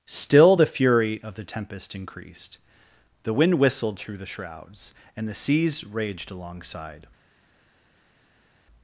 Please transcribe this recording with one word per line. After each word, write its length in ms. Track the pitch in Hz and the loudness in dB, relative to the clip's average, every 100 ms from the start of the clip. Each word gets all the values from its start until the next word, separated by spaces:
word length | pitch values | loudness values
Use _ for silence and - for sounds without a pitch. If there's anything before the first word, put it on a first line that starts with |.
Still 500 | - - - 143 175 | -4 -2 6 8 8
the 120 | 185 156 | 8 4
fury 540 | - 131 120 110 107 | 4 4 4 2 -4
of 140 | 110 98 | -10 -12
the 80 | |
tempest 500 | 98 110 101 98 - | -10 -10 -8 -12 -12
increased. 640 | 95 95 - 85 87 - - _ _ _ _ _ _ | -12 -12 -14 -18 -18 -18 -20 _ _ _ _ _ _
The 100 | - | -4
wind 220 | 110 170 165 | 2 2 4
whistled 440 | 135 - 110 98 | 2 2 -6 -6
through 180 | - 101 | -12 -12
the 80 | 95 | -12
shrouds, 680 | - 87 80 - 101 - _ - - | -12 -12 -14 -18 -16 -16 _ -18 -8
and 120 | 110 | -6
the 60 | |
seas 500 | 101 - 151 165 147 | -4 0 2 2 -4
raged 480 | 107 110 107 92 - | -8 -6 -6 -6 -12
alongside. 760 | 92 87 87 - 85 78 76 - _ _ _ _ _ _ _ _ _ _ _ _ _ _ _ _ _ | -12 -12 -12 -12 -12 -12 -16 -20 _ _ _ _ _ _ _ _ _ _ _ _ _ _ _ _ _